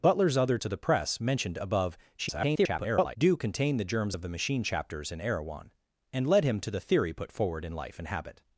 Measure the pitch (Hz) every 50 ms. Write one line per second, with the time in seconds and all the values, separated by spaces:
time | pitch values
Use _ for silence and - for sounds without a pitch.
0 | - 170 214 208 196 170 127 131 131 127 123 113 - 107 95 - - - 156 101
1 | 76 - - - 113 123 139 123 - 98 82 - 101 95 107 98 92 90 87 -
2 | - _ _ - - - - - - 143 156 - 196 - 90 80 87 110 113 135
3 | 175 67 - 107 151 185 180 - - 110 92 - 135 147 143 117 101 90 117 113
4 | 107 104 92 85 87 87 85 82 - - 139 127 104 - 95 80 76 _ 82 76
5 | 73 - 85 80 92 117 110 82 76 78 76 73 - - _ _ _ _ _ _
6 | _ _ - 131 127 139 185 208 160 135 113 101 - 113 101 92 - - 190 160
7 | 101 82 76 - - - - - 110 90 82 80 80 82 82 80 71 - - -
8 | 82 80 101 85 - - - - _ _ _